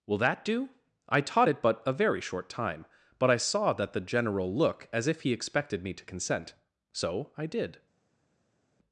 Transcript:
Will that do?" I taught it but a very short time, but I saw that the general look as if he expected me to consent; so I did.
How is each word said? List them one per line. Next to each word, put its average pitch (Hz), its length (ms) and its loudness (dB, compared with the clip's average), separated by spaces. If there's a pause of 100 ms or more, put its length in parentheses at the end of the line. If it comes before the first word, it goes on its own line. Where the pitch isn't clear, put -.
Will 104 120 0
that 127 280 0
do?" 240 240 0 (380)
I 143 140 2
taught 226 280 4
it 147 140 0
but 113 240 2
a 131 80 0
very 147 280 0
short - 280 -8
time, 85 360 -6 (320)
but 127 140 4
I 123 60 6
saw 202 360 0
that 101 200 -2
the 104 80 -2
general 98 520 0
look 120 400 0
as 117 140 0
if 160 140 0
he 131 120 0
expected 110 500 -2
me 92 120 -6
to - 120 -14
consent; 90 500 -6 (380)
so 92 440 -4
I 156 100 -6
did. 156 340 -6 (1120)